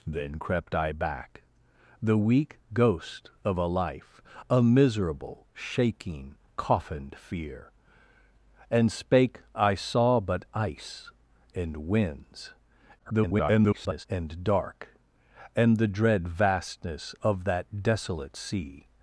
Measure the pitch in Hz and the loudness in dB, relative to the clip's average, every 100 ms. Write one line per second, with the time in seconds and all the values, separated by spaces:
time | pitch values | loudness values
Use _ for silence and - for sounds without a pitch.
0 | - 76 71 78 - 87 - 82 78 78 | -6 -6 -6 -8 -2 -2 -2 -2 -2 -4
1 | 82 67 - - _ _ _ _ _ _ | -6 -6 -12 -20 _ _ _ _ _ _
2 | 110 110 104 127 151 - _ 110 120 85 | 2 2 4 4 2 -10 _ 2 4 2
3 | - - - _ 107 90 87 90 85 69 | -6 -16 -20 _ -4 -2 0 0 -2 -6
4 | - - - - - 127 117 123 139 107 | -18 -20 -20 -20 0 4 6 6 4 2
5 | 87 71 64 - _ - - - 120 - | -4 -4 -10 -16 _ -16 -8 -2 -2 -2
6 | 92 76 67 - _ - - 98 - 73 | -12 -12 -14 -20 _ -12 0 -2 0 -10
7 | 69 - - 90 76 64 - _ _ _ | -12 -16 -10 -8 -8 -12 -18 _ _ _
8 | _ _ _ _ _ _ - 117 113 - | _ _ _ _ _ _ 0 2 2 0
9 | - 131 127 - _ - 104 98 - 120 | 4 6 6 0 _ 2 2 2 -2 2
10 | 120 123 92 90 - 110 104 71 - - | 4 2 0 -4 -4 -4 -4 -6 -16 -18
11 | - _ _ _ _ 95 85 78 78 107 | -20 _ _ _ _ -8 -6 -6 -2 0
12 | 92 69 - - - - _ _ _ - | 0 -4 -18 -20 -20 -20 _ _ _ -20
13 | - 107 87 82 80 110 104 101 - - | -4 0 2 2 4 6 4 2 -4 -8
14 | - 92 80 85 92 98 - - - _ | -6 -6 -6 -6 0 0 -2 -12 -20 _
15 | _ _ _ - - - 117 110 110 95 | _ _ _ -20 -6 2 4 4 2 2
16 | 113 104 87 82 101 92 - - 90 76 | 2 2 -2 0 2 2 -4 -10 -10 -10
17 | - - 110 98 90 90 - 104 104 110 | -12 -4 -2 -2 -2 -4 -4 -4 -2 -2
18 | - 82 69 - - 101 71 69 _ _ | -4 -8 -8 -14 -8 -6 -8 -14 _ _